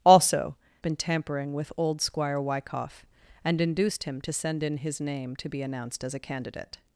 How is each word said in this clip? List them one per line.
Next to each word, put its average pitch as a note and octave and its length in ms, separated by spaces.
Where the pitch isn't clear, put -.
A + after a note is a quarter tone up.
Also E3+ 500
been D#3+ 160
tampering C#3+ 580
with D3+ 240
old D#3 240
squire C#3+ 400
Wyckoff, C3+ 640
and E3 180
induced E3+ 420
him C3+ 180
to D3+ 120
send D#3 300
in D3 140
his D3 220
name C#3 360
to - 120
be C#3 140
announced B2+ 420
as C3 120
a C3 40
candidate. - 600